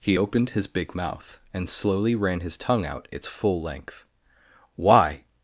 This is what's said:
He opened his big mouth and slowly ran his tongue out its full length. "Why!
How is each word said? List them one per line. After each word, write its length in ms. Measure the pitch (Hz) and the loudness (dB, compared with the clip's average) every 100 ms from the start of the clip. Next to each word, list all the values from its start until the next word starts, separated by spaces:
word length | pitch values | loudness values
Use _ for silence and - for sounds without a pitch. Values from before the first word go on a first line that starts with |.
He 140 | - 95 | 2 2
opened 360 | 101 117 123 | 2 0 0
his 140 | 107 98 | -2 -2
big 300 | 92 82 90 | -4 -6 -6
mouth 440 | 90 - - - _ | -6 -8 -14 -20 _
and 160 | 92 92 | -8 -4
slowly 460 | - 104 98 110 117 | -2 0 0 0 0
ran 240 | 98 90 | 0 0
his 160 | 85 - | -4 -6
tongue 300 | - 120 78 | 0 0 0
out 240 | 71 - | -8 -10
its 160 | - - | -12 -12
full 340 | - 107 90 | -2 0 0
length. 440 | 80 71 - - _ _ _ _ _ _ _ - | -4 -8 -14 -20 _ _ _ _ _ _ _ 0
"Why! 460 | 90 117 78 73 _ _ | 6 6 6 -4 _ _